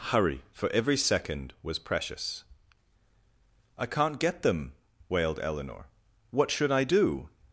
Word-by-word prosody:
Hurry, 70 - +3
for - - -2
every 135 +5 +3
second 75 - +1
was - - -3
precious." - - -4 1.3
"I - - -3
can't 150 -2 +1
get 175 +1 0
them," 70 -5 +1 0.4
wailed 80 -2 +1
Eleanor. 75 -5 -6 0.4
"What 145 +4 +2
should 145 -2 +2
I 135 0 +4
do?" 130 - +3
115 Hz, 130 wpm, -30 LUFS, -, 1.3 s, I